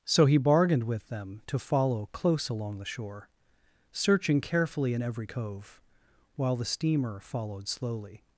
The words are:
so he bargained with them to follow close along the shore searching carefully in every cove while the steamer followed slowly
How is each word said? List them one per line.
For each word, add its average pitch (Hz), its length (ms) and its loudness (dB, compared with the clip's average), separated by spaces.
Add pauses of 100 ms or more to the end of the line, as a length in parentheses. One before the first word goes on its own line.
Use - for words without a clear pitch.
so - 200 6
he 139 120 6
bargained 147 460 4
with 113 260 -6
them 101 380 -10
to 131 120 -4
follow 131 520 0
close - 380 0
along 104 300 -6
the 98 60 -12
shore 104 440 -10 (640)
searching 160 500 2
carefully 151 520 -2
in 120 80 -2
every 117 260 -4
cove 104 560 -8 (540)
while 127 200 0
the 117 100 -4
steamer 131 540 0
followed 104 480 -8
slowly 113 560 -6 (140)